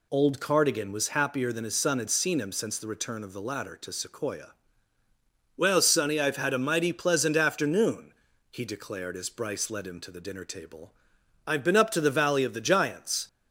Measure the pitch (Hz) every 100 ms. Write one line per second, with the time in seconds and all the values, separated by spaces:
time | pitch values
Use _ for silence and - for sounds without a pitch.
0 | _ 139 147 135 - 147 147 110 101 104
1 | - 151 139 139 123 113 110 - 151 131
2 | 107 - 185 165 98 - 107 - 110 104
3 | - 113 101 98 107 135 95 82 - -
4 | - - 143 85 - _ _ _ _ _
5 | _ _ _ _ _ - 180 185 - 165
6 | 147 151 139 131 139 131 135 165 170 165
7 | 180 165 156 156 156 - 147 180 214 101
8 | - _ _ _ _ - 113 104 - 101
9 | 90 90 90 - 110 101 - 107 92 87
10 | - 87 92 95 87 95 80 80 85 _
11 | _ _ _ _ - 151 139 208 220 175
12 | 147 135 147 139 127 110 113 190 143 85
13 | - - - _ _